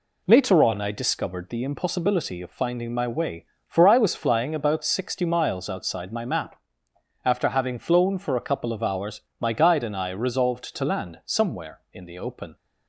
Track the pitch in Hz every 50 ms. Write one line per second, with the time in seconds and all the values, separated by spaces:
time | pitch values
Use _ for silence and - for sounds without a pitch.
0 | _ _ _ _ _ - 208 277 - - 196 160 135 113 107 101 104 104 107 -
1 | 127 - - - - 90 90 90 92 _ 117 117 127 139 143 - - 175 - 180
2 | 165 202 208 175 - - 92 87 90 - - - 131 120 123 120 117 117 120 120
3 | 123 120 120 147 165 127 85 82 _ _ _ _ _ _ - - 170 190 226 262
4 | 233 180 - - - 139 117 113 123 147 156 151 139 147 156 156 - - - -
5 | 185 - - - 180 165 170 170 160 123 98 90 - - 95 92 - - - 92
6 | 90 95 110 117 117 123 156 156 131 - - _ _ _ _ _ _ _ _ _
7 | _ _ _ _ _ 127 123 - - 127 110 135 123 127 123 117 - - 170 175
8 | 180 190 196 185 - - 131 120 - - 143 - - 117 113 101 110 101 98 95
9 | 98 107 - - _ _ _ _ - 117 113 117 151 175 170 147 123 107 104 95
10 | 92 90 92 98 120 127 117 131 127 127 123 110 - - _ - 135 143 190 180
11 | 101 87 80 - _ - - - 220 180 117 90 82 78 78 _ _ _ _ 107
12 | 87 85 87 90 98 127 - - - 82 78 _ _ _ _ _ _